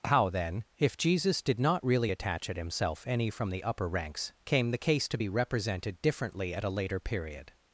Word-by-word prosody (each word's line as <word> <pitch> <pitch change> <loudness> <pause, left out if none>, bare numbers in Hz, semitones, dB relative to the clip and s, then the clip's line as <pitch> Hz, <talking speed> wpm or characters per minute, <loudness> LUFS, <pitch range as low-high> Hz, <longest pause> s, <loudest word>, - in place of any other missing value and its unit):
How, 135 -8 +6
then, 95 +3 -3
if 145 -3 +2
Jesus 180 +1 +3
did 135 -2 +1
not 155 +5 +3
really 125 -4 +3
attach 85 -3 -3
at 90 - -4
himself 85 -1 -2
any 120 -3 +1
from 110 -2 -3
the 95 +1 -5
upper 105 -5 -2
ranks, 85 -4 -3
came 125 -4 +3
the 120 - 0
case 150 -1 +2
to - - -1
be 110 -4 -2
represented 105 -4 -1
differently 95 -11 -1
at 100 +3 -5
a 100 - 0
later 95 -1 -2
period? 85 -8 -6
110 Hz, 200 wpm, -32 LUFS, 95-125 Hz, -, How